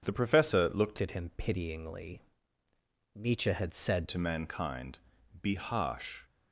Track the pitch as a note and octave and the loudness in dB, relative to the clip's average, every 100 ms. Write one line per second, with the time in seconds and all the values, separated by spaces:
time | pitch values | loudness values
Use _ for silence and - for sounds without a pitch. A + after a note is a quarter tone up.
0 | - G2+ A#2+ D#3 D#3 F#2+ E2+ F#2 G#2 - | -4 0 6 6 8 4 4 4 0 0
1 | G2 F#2 E2+ - - F#2+ E2 D#2+ D#2+ F2+ | -4 -4 -6 -4 -2 -2 -2 -6 -8 -10
2 | F2 F2+ _ _ _ _ _ _ _ _ | -12 -14 _ _ _ _ _ _ _ _
3 | _ G2+ A#2 A#2 A2 F2 F2+ - - F2+ | _ -6 -2 0 0 0 -2 0 2 2
4 | E2 F2+ E2+ D#2+ D#2 - D#2+ B1+ C2 - | 0 -2 0 -2 -4 -4 -4 -6 -10 -14
5 | - _ _ - G2+ F#2+ - A#2 D2+ A#1+ | -20 _ _ -6 -2 -2 -2 -2 -2 -4
6 | - - - _ _ | -10 -14 -18 _ _